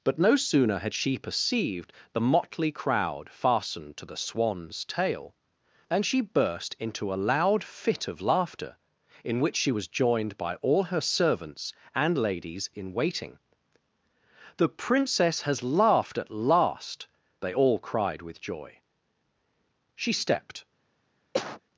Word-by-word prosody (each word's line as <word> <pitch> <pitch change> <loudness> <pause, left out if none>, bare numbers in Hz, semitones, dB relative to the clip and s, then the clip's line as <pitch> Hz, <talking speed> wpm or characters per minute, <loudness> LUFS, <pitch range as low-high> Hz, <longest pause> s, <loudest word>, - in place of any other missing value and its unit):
But 135 - 0
no 210 +9 +7
sooner 135 - +3
had 110 - -4
she 135 -1 0
perceived 105 - -1 0.2
the 115 - -1
motley 155 +4 +2
crowd - - -1
fastened 75 -1 -1
to - - -11
the - - -13
swan's 100 -8 -2
tail - - -3 0.5
than 200 - +2
she 260 +4 +2
burst 195 - -1
into 105 -3 -4
a 95 0 -2
loud 185 - +3
fit 225 - -3
of - - -8
laughter, 180 -2 0 0.5
in 115 +1 -1
which 155 +5 +1
she 140 - +3
was 105 -8 -1
joined 110 -1 0
by 85 0 -4
all 150 - +3
her 180 -3 -2
servants 85 - 0 0.2
and 155 +5 +2
ladies 95 -4 -2
in 95 -3 -10
waiting. 170 - -2 1.2
'The - - +3
Princess 245 -11 +2
has 140 -4 -1
laughed 200 - +4
at - - -5
last,' 110 +1 +1 0.3
they 90 - -4
all 130 -5 +4
cried - - -2
with 85 -1 -14
joy. - - -9 1.2
She - - -1
stepped - - -1
125 Hz, 135 wpm, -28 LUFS, -, 1.2 s, no